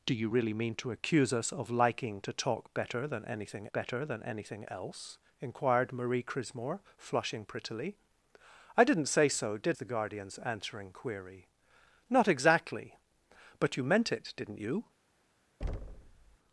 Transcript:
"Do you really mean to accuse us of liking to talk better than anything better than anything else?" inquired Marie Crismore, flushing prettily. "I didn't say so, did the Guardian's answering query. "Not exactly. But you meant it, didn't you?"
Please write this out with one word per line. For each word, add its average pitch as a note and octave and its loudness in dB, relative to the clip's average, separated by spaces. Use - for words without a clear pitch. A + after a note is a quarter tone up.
"Do - 2
you A2 0
really A2+ 2
mean A2+ -2
to - -6
accuse C3 4
us A2+ 0
of A2+ -6
liking A#2+ 2
to B2 -6
talk - -2
better B2 -4
than A#2 -6
anything G#2+ -8
better A#2+ -4
than A2+ -8
anything A2 -8
else?" G#2+ -10
inquired B2 2
Marie B2 -2
Crismore, B2+ -6
flushing A2+ -4
prettily. A#2+ -8
"I A#3 10
didn't A3+ 6
say D3+ 6
so, A2 -2
did D#3+ 0
the B2 -8
Guardian's G#2 -4
answering G#2 -6
query. F#2+ -10
"Not A#3+ 6
exactly. C3+ 4
But - 2
you C#3 0
meant G3 4
it, - -4
didn't G#2 -8
you?" B2 -2